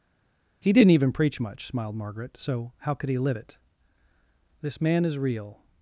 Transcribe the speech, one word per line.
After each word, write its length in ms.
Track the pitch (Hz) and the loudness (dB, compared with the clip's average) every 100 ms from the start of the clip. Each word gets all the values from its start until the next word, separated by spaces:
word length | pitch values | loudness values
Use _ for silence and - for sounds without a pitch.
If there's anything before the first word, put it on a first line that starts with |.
| _ _ _ _ _ _ | _ _ _ _ _ _
"He 80 | 190 | 4
didn't 200 | 208 196 | 8 8
even 200 | 160 135 | 8 4
preach 320 | - 151 - | 0 -2 -2
much," 240 | 113 - | -8 -8
smiled 320 | - 123 110 107 | -8 -8 -6 -8
Margaret, 400 | 104 107 120 - | -10 -10 -14 -10
"so 360 | - 123 120 _ | -6 -6 -8 _
how 120 | 147 | -8
could 160 | 143 135 | -6 -4
he 80 | 127 | -2
live 220 | 139 110 | -2 -4
it? 240 | - - _ _ _ _ _ _ _ _ _ _ | -10 -20 _ _ _ _ _ _ _ _ _ _
This 200 | 147 - | -12 -4
man 240 | 156 170 170 | 0 2 0
is 100 | 143 | -2
real. 440 | 135 113 104 - _ _ | -4 -4 -8 -18 _ _